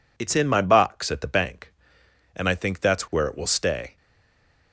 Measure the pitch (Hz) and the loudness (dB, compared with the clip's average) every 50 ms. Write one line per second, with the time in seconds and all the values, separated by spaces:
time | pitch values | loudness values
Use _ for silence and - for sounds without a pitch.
0 | _ _ _ _ 113 - - 156 147 143 120 101 95 92 107 107 98 - - _ | _ _ _ _ -8 -2 0 0 2 2 2 2 4 6 6 6 6 4 -2 _
1 | - - 78 - - 69 - 98 87 69 - - - - _ _ _ _ _ _ | -6 -6 -6 -6 -6 -2 -2 -2 -2 -2 -8 -18 -20 -20 _ _ _ _ _ _
2 | _ _ _ _ _ _ _ - 92 92 92 90 - 98 95 - - 98 95 - | _ _ _ _ _ _ _ -4 -2 -2 -2 -2 -2 -6 -6 0 2 2 2 2
3 | - - - 80 76 67 - - 80 - - - - 90 73 62 62 - _ _ | -2 -4 -2 -2 0 -2 -4 -6 -4 -4 -4 -2 -2 -2 -4 -4 -8 -14 _ _
4 | _ _ _ _ _ _ _ _ _ _ _ _ _ _ | _ _ _ _ _ _ _ _ _ _ _ _ _ _